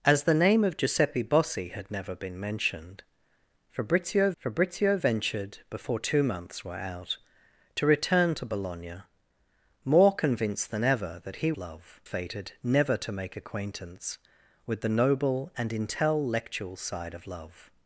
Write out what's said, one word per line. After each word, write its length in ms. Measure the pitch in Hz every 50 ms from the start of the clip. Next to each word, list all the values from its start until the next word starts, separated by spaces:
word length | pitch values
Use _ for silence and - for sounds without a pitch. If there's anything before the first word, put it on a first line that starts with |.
| -
As 200 | 143 147 143 -
the 100 | - 156
name 300 | 156 170 190 214 226 214
of 140 | 190 151
Giuseppe 440 | - 139 127 - - 151 143 - 131
Bossi 460 | 117 117 143 160 156 - - - 90
had 240 | 87 - 101 95 -
never 240 | 104 98 90 - 92
been 240 | - 95 92 90 92
mentioned, 640 | 101 104 107 107 - - - 78 80 87 98 - - _ _ _ _ _ _ _ _ _ _ _ _ _
Fabrizio 600 | _ - 113 104 165 185 180 - - 202 196 196 170
Fabrizio 600 | _ - 127 104 160 185 185 - - 202 196 202
ventured, 640 | 185 - 131 113 107 - - - 107 101 101 - - - _
before 300 | - 104 - - 120 110
two 240 | - - - 147 143
months 400 | 127 98 87 87 87 - - -
were 120 | 92 87
out, 420 | 92 98 95 90 90 92 - - - _ _ _ _ _ _ _ _ _ _ _
to 100 | - 156
return 480 | 147 151 147 - - 185 180 175 170 160
to 100 | - -
Bologna, 580 | 110 107 101 98 92 87 85 85 85 87 92 - _ _ _ _ _ _ _ _ _ _ _ _ _ _ _ _
more 280 | 131 143 170 196 202
convinced 600 | 190 - - 143 123 107 113 104 101 - - -
than 100 | - 107
ever 380 | 117 131 135 113 101 85 85 90
that 140 | - 98 95
he 160 | - - 160 156
love 420 | - 92 85 80 82 - - - -
fated 500 | _ - - 92 90 85 - 104 95 - - _
never 340 | - 120 127 143 147 139 120
to 160 | 104 - -
make 240 | 101 98 95 92 -
acquaintance 800 | 104 - - - 107 101 101 95 - 95 87 90 98 - - - - _ _ _ _ _ _ _ _ _
with 160 | - 113 104
the 80 | - 110
noble 640 | 110 113 123 135 143 131 143 135 127 131 139 - _
and 160 | - 117 110
intel 480 | 113 110 110 107 - - 160 156 156 151 147 123
lectual 480 | 113 117 - - - - 101 90 92 -
side 340 | - - 101 87 85 85
of 140 | 85 87 -
love. 420 | 95 92 85 80 82 - - - - _ _ _